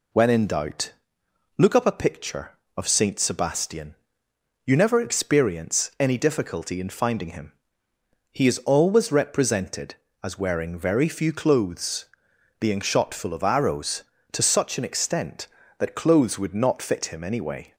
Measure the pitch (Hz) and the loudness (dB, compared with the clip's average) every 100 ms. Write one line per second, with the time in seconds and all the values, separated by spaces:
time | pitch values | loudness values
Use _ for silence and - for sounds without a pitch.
0 | _ 110 117 117 104 78 76 - - _ | _ 2 4 4 2 -2 -4 -8 -10 _
1 | _ _ _ _ _ - 196 247 - - | _ _ _ _ _ 2 4 4 2 0
2 | 165 - - 71 - _ _ - - - | -2 -2 -10 -10 -12 _ _ -8 -2 2
3 | 104 90 - 90 85 - - 80 76 - | 0 0 -4 -2 -4 -4 -8 -10 -12 -18
4 | _ _ _ _ _ _ - 131 220 233 | _ _ _ _ _ _ 2 4 4 2
5 | 233 - - 147 120 82 80 - - _ | 0 -6 2 4 4 -2 -4 -4 -4 _
6 | 135 127 151 147 - 85 - 90 92 - | 0 2 2 0 -6 -6 -6 -6 -6 -2
7 | 117 110 85 78 73 _ _ _ _ _ | -2 -2 -6 -12 -16 _ _ _ _ _
8 | _ _ _ - 131 - - 139 175 226 | _ _ _ 2 2 2 2 4 6 4
9 | - 147 - - 123 107 95 - 71 - | 4 0 0 0 0 0 -2 -10 -12 -16
10 | _ _ 98 - 95 82 82 85 92 110 | _ _ -10 -4 -2 -2 -4 -4 0 0
11 | 160 - 160 156 160 135 95 85 - - | 0 0 -4 0 4 4 2 -4 -8 -8
12 | - _ _ _ _ _ 113 98 - 127 | -10 _ _ _ _ _ -2 0 0 0
13 | - - 98 82 98 131 123 73 73 - | 0 -6 -6 -2 0 2 0 -2 -6 -8
14 | _ _ _ - - - - - 127 - | _ _ _ -2 2 2 0 -6 -6 -4
15 | - 170 82 - - _ _ _ 101 - | -2 -4 -4 -10 -18 _ _ _ -6 -2
16 | 156 165 113 - 98 101 127 - - - | 4 6 4 -2 -4 0 0 -2 -4 -4
17 | - 80 87 117 76 69 - | -4 -8 -6 -6 -6 -10 -12